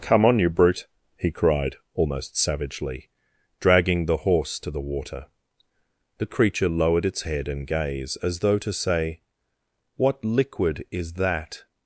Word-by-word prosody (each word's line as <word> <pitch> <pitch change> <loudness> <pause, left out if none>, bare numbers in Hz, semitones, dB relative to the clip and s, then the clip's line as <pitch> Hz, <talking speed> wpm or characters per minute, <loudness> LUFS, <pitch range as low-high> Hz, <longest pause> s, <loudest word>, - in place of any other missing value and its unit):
"Come 110 -1 +5
on 120 0 +6
you 85 -3 +4
brute!" 90 +2 +3 0.3
he - - -2
cried, 70 -3 +1 0.2
almost 70 -4 -2
savagely, 70 -3 -1 0.5
dragging 90 -2 +4
the 80 -1 +2
horse - - +1
to - - -8
the - - -5
water. 70 0 -7 0.9
The - - -3
creature 95 - +1
lowered 85 +1 +2
its 95 - -1
head 75 -4 -4
and 70 -1 -6
gaze 70 -4 -3
as 90 -1 -3
though 105 +1 +3
to 105 -1 -5
say, 85 -3 0 0.8
"What 135 -1 +1
liquid 130 +5 0
is 85 -2 -6
that?" 90 -4 -3
85 Hz, 145 wpm, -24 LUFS, 75-95 Hz, 0.9 s, on